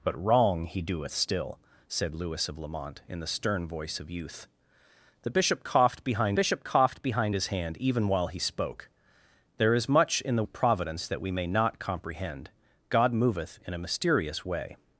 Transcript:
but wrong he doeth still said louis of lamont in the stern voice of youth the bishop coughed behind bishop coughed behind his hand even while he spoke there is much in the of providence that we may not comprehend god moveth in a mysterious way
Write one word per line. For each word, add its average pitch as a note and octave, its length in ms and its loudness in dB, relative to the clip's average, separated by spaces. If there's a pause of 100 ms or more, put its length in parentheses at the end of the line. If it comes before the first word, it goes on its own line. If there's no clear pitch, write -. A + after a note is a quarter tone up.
but D#2 180 -2
wrong G2+ 440 4
he F2+ 160 -4
doeth D#2+ 300 -4
still - 480 -4 (280)
said D#2 280 -4
louis D#2+ 340 -4
of D2+ 80 -10
lamont D2+ 500 -8
in F2 120 -8
the D#2+ 80 -6
stern F#2+ 400 -2
voice D#2+ 320 -8
of D#2 100 -12
youth E2+ 380 -10 (760)
the B2 100 -4
bishop F#3 320 2
coughed - 400 4
behind G#2 360 2
bishop G2 300 2
coughed - 380 4
behind G#2+ 340 0
his F#2+ 120 -2
hand E2+ 300 -2
even A#2+ 300 2
while F#2 200 2
he F2 120 -8
spoke - 500 -6 (680)
there A2+ 180 6
is A#2 140 0
much D3+ 320 4
in B2+ 160 0
the G#2+ 100 2
of G#2 120 -4
providence F2 540 0
that - 140 -4
we F#2+ 80 -2
may F2+ 160 -2
not A2 340 0
comprehend E2 720 -6 (400)
god A#2+ 240 2
moveth A2 520 0
in F#2 80 -6
a E2+ 100 -6
mysterious G2+ 600 0
way F2 340 -6 (220)